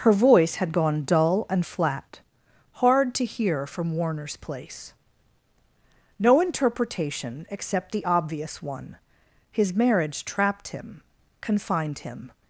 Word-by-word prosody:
Her 225 -3 +7
voice 200 -7 +6
had 185 -3 -2
gone 155 -3 +1
dull 170 +6 +3
and 185 -2 0
flat, 175 - -3 0.5
hard 255 0 +4
to 255 - +1
hear 180 -12 -2
from 165 +3 -5
Warner's 160 -3 -4
place: - - -11 1.3
"No 245 +7 +7
interpretation 215 - -2
except 195 -2 -4
the 210 -2 -4
obvious 160 -3 -2
one. 140 -4 -10 0.6
His 205 -5 +1
marriage 200 - +1
trapped 200 0 -1
him, - - -12 0.4
confined 165 -8 -2
him." - - -13
180 Hz, 120 wpm, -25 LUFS, 160-220 Hz, 1.3 s, Her